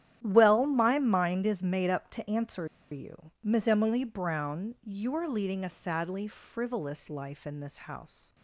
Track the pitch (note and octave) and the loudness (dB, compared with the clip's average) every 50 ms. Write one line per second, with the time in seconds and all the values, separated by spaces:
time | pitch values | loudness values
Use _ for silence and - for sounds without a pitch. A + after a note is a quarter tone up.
0 | _ _ _ _ - G#3 F#3+ A3+ A3+ G#3 G#3+ A3+ C4+ D4 C#4+ B3 A3 A3+ C4+ D4 | _ _ _ _ -4 6 8 10 10 10 8 6 4 2 2 4 4 4 4 2
1 | C#4 A#3 G3+ F3+ F3+ E3+ F3+ F#3 F#3+ G#3+ G#3 F3 F#3 F3+ F#3 F#3+ F#3 F3+ F#3 - | 2 2 4 4 2 2 0 0 0 0 0 0 0 0 0 2 2 2 0 0
2 | - - - - - - G#3+ A3+ A#3 - - - E3 D#3 _ _ _ _ D3+ C#3 | -2 -8 -12 -10 -6 -2 -2 -2 -2 -4 -6 -8 -8 -8 _ _ _ _ -12 -10
3 | A#2 - - - - D#3+ _ _ - G#3 A3+ A3+ - A3+ G#3+ G#3+ G#3+ A3 A3+ B3 | -10 -12 -14 -16 -20 -20 _ _ -2 0 0 2 4 2 2 4 2 2 2 0
4 | C4 A3+ - G3 F3+ F3 D#3+ D3+ D3 D3 D3 E3 F#3+ A3 A#3+ _ _ G#3+ G3 G3 | -2 -4 -4 -4 -2 -2 -2 -2 -2 -4 -4 -6 -6 -8 -10 _ _ -10 -8 -4
5 | G#3 B3 C#4 D#4+ E4+ D#4+ B3 G#3+ G3 F#3 F#3+ F#3+ F#3 F3 - - - F#3 D#3+ E3 | -4 -2 -2 -2 -4 -2 -2 -2 -2 -2 -2 -4 -6 -6 -8 -8 -6 -4 -2 -2
6 | E3+ E3+ F#3 G3 G#3 G#3 - - - - - A#3 A#3+ A#3 B3 G#3 D3+ C#3+ D3 - | -2 -4 -6 -6 -8 -8 -12 -16 -20 -12 -6 -6 -4 -4 -4 -4 -4 -6 -8 -8
7 | - - D3 C#3+ C#3 C#3 D3 - - D3 D3 D3 C#3+ C#3 - - - - C#3+ B2 | -10 -10 -8 -8 -8 -8 -12 -10 -10 -10 -8 -8 -10 -10 -12 -14 -12 -12 -12 -12
8 | - - - - - - _ _ | -12 -16 -18 -20 -20 -20 _ _